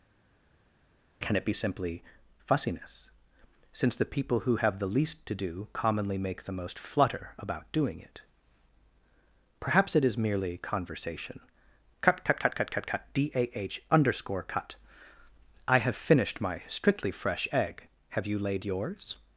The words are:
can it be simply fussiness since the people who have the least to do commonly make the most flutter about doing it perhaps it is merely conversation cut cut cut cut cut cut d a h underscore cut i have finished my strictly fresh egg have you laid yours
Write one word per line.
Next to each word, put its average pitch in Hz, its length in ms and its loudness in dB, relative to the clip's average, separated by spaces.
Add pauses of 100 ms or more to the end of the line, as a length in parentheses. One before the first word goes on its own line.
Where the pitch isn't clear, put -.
(1200)
can 104 140 0
it 92 100 0
be 104 80 2
simply 87 480 -2 (380)
fussiness - 720 -2 (640)
since - 240 2
the - 80 2
people 131 360 0
who 117 160 2
have 101 240 0
the 101 60 0
least 135 380 -2
to 107 100 -4
do 95 380 -6
commonly 101 460 0
make 95 260 -4
the 101 80 -6
most 90 260 -6
flutter - 600 0
about 82 340 -8
doing 117 280 0
it - 200 -18 (1400)
perhaps 196 360 2
it 143 80 6
is 113 140 2
merely 98 400 0
conversation - 840 -6 (600)
cut - 240 2
cut - 160 2
cut - 160 0
cut - 160 -2
cut - 140 -4
cut - 280 -6
d 143 220 2
a 123 200 0
h 101 340 -6
underscore 117 520 4
cut - 320 -6 (920)
i 127 100 6
have 117 160 2
finished - 460 4
my 90 260 -4
strictly - 460 0
fresh - 400 -4
egg 101 340 -2 (240)
have 98 160 -4
you 104 120 0
laid 98 260 -2
yours 104 520 -4 (200)